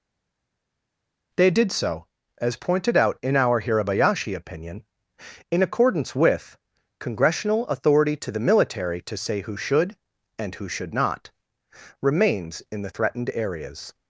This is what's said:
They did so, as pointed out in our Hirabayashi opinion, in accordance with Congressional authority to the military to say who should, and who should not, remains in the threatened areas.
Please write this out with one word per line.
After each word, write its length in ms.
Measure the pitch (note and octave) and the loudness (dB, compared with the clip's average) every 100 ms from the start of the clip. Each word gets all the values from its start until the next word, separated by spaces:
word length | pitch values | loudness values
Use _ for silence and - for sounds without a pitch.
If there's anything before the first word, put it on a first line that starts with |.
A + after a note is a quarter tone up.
| _ _ _ _ _ _ _ _ _ _ _ _ _ - | _ _ _ _ _ _ _ _ _ _ _ _ _ 4
They 120 | F#3 | 4
did 200 | F3 G#3+ | 4 0
so, 360 | - F#2+ E2 - _ _ _ | 0 -2 -4 -8 _ _ _
as 180 | A#2+ A#2 | -4 -2
pointed 380 | - F#3 F#3 F3 | -2 0 2 4
out 220 | A2 - | 2 2
in 140 | B2+ C#3 | 0 2
our 240 | B2 A#2+ | 2 2
Hirabayashi 760 | A2 A2 G2 G2+ D3 G3+ - | 2 0 2 2 2 2 -6
opinion, 500 | F2+ - E2+ E2 G2 _ _ _ _ - - _ | -8 -8 -12 -10 -12 _ _ _ _ -20 -20 _
in 120 | F3 | 0
accordance 520 | F#3 - B3 F#3 A#2+ | 0 2 2 2 -4
with 420 | C3 D#3 F2 - - _ _ _ _ | 2 2 2 -6 -20 _ _ _ _
Congressional 680 | B2+ G#2 C#3 E3+ G#3 A3 A#3+ | -8 2 2 2 -2 -2 -2
authority 500 | C3+ D#3 D3 D3+ D3+ | 0 4 4 2 -2
to 140 | - | -6
the 80 | G#2+ | -2
military 640 | B2 A3 - G#2+ F2+ F2 | 2 4 2 -2 -4 -4
to 140 | - G#2 | -6 -8
say 240 | - G#2 | -4 -4
who 160 | F#2 G2 | -4 -8
should, 400 | - C#3+ F#3 - _ _ _ - | 0 2 0 -6 _ _ _ -8
and 160 | G#2 | -8
who 140 | - F#2+ | -6 -10
should 240 | - F2+ | -8 -6
not, 380 | A#2 B2 C#2+ - _ _ _ _ - - _ | -2 -2 -2 -12 _ _ _ _ -20 -20 _
remains 600 | C#3 D#3 G#3+ G#2 E2 - - | 0 2 0 0 -6 -12 -10
in 120 | G#2+ | -8
the 60 | G2 | -8
threatened 420 | - A2 A#2+ A#2+ | -2 -2 -2 -4
areas. 600 | A2+ G#2+ E2 C#2 D2+ - _ | -4 -4 -4 -8 -12 -18 _